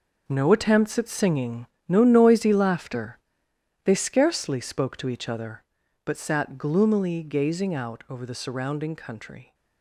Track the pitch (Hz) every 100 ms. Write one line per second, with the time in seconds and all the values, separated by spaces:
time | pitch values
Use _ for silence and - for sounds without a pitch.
0 | _ _ _ 135 143 220 - 214 214 -
1 | 226 - 196 147 120 117 120 _ - 185
2 | 247 233 233 226 220 202 196 175 - 120
3 | 110 - _ _ _ _ _ _ - 196
4 | - 254 311 - - 131 - - 131 -
5 | 131 120 - 117 113 110 _ _ _ _
6 | - 147 - 151 - 135 147 170 214 208
7 | 185 170 156 143 147 170 196 147 117 113
8 | - 127 123 123 - 127 131 147 156 160
9 | - 110 - - - _ _ _